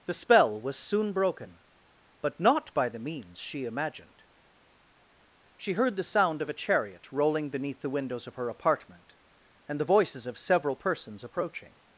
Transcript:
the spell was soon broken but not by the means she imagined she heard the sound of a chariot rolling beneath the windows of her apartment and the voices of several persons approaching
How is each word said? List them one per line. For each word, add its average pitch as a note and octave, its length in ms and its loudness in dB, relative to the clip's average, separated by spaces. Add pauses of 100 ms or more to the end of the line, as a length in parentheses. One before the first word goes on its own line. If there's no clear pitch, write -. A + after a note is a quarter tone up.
the F3 100 -4
spell B2+ 440 6
was B2+ 200 -2
soon G#3 340 0
broken E3+ 460 -2 (600)
but - 180 -4
not C4 340 2
by B2+ 160 2
the A2+ 100 -10
means A2+ 400 -10
she C#3 260 -6
imagined A#2+ 580 -8 (1300)
she - 180 -6
heard A3 220 0
the F#3 80 -4
sound E3 380 2
of D3 80 -4
a D3 60 -6
chariot G#2+ 580 -2
rolling D3+ 380 0
beneath C3+ 320 -6
the C#3+ 80 -4
windows C3 360 -4
of - 80 -14
her B2 140 -6
apartment - 680 -2 (520)
and D3 120 -4
the D3+ 40 0
voices D#3 420 2
of A#2+ 120 -8
several D#3 380 2
persons A#2+ 480 -6
approaching A#2+ 520 -8 (220)